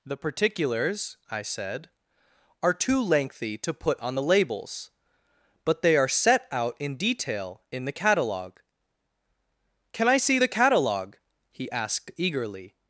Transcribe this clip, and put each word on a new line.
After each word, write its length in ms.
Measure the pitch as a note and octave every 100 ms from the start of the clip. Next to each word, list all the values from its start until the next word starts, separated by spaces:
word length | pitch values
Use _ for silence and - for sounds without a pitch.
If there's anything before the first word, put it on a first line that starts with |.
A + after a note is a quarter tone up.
"'The 120 | C3+ C#3
particulars,' 1000 | D#3 - G#3+ - C#3+ A2+ D3+ G#3 - - _
I 120 | G#2+
said, 480 | G#2 - G2 B2 D#3+ _ _ _ _ _ _ _
'are 120 | F3
too 280 | F3 - C4+
lengthy 560 | G#3+ D3+ C3+ - A2+ G#2+
to 140 | -
put 260 | D3+ D#3+ C#3+
on 180 | A#2+
the 80 | C3
labels, 680 | C#3+ G3 D3 G2+ - - - _ _ _ _ _ _ _
but 180 | - D#3+
they 140 | E3+ D3+
are 120 | C3
set 380 | - A3+ B3 -
out 260 | C3 A#2 -
in 180 | C#3+ C3
detail 680 | G#3 A#3+ - G#2 F#2+ F#2 _
in 140 | B2+
the 80 | B2+
catalogue.' 680 | - G3+ G3 A#2 F#2 F#2 _ _ _ _ _ _ _ _ _ _ _ _ _ _
"'Can 160 | - A3+
I 80 | C4
see 220 | - B3+
the 120 | B3
catalogue?' 680 | G#3+ C4 A#3 B2+ G2+ F#2+ - _ _ _
he 200 | - C3
asked 400 | A#2+ A2 - - -
eagerly. 600 | F3+ C#3+ A2+ F#2+ F#2+ _